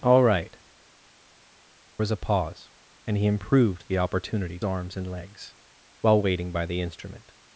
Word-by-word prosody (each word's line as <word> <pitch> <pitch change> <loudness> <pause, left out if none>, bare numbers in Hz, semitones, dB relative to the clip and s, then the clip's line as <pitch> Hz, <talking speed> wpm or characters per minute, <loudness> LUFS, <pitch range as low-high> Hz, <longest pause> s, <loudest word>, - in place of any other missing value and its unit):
All 125 +1 +8
right." 105 -8 +2 1.4
Was 110 0 0
a 110 - 0
pause, 95 -6 -2 0.4
and 105 -1 0
he 100 - +1
improved 105 -1 +3
the 95 - -1
opportunity 90 0 -2
arms 95 -1 -4
and 95 -1 -5
legs, 90 +2 -11 0.5
while 110 -1 +6
waiting 90 -3 -1
by 85 -1 -2
the 90 +1 -3
instrument. 85 -2 -10
95 Hz, 145 wpm, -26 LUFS, 90-105 Hz, 1.4 s, All